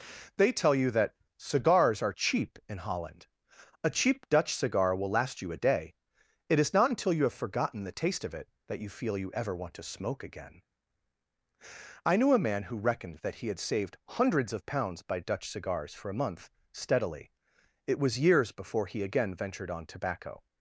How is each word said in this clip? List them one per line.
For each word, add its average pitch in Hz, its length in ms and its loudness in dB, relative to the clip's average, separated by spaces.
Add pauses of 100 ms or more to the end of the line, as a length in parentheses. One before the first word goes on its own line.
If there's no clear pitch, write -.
(360)
They 214 140 6
tell 151 220 4
you 131 160 4
that 107 240 4 (240)
cigars 147 640 4
are 107 100 0
cheap - 600 -2
in 101 100 -8
Holland. 85 480 -6 (560)
A 160 80 2
cheap - 400 0
Dutch - 240 4
cigar 95 420 2
will 98 140 -2
last 120 320 0
you 90 100 -6
a 82 60 -6
day. 117 380 0 (540)
It 156 100 4
is 147 120 2
not 226 200 4
until 196 200 0
you 160 120 2
have 123 100 2
forgotten 113 500 -4
the 95 140 -8
taste - 260 -2
of 85 120 -6
it 76 120 -10 (200)
that 104 100 -6
you 101 120 -8
feel 104 280 -4
you 95 140 -6
ever 107 240 -4
want 87 180 -10
to - 100 -14
smoke 113 400 -8
again. - 380 -16 (1400)
I 165 100 4
knew 262 180 6
a 240 60 6
man 104 220 0
who 110 160 -6
reckoned 101 460 -2
that - 180 -6
he 117 60 -4
had 101 100 -4
saved 104 400 -2 (100)
hundreds 165 460 0
of 104 140 -8
pounds 104 340 -4
by 92 180 -4
Dutch 95 300 -4
cigars 87 460 -6
for - 160 -10
a 104 80 -6
month 107 320 -6 (200)
steadily. 95 600 -2 (560)
It 135 100 0
was 127 220 0
years 151 320 4
before 104 340 -4
he 101 160 -6
again 101 320 -2
ventured 95 380 -8
on 82 160 -8
tobacco. - 560 -8 (180)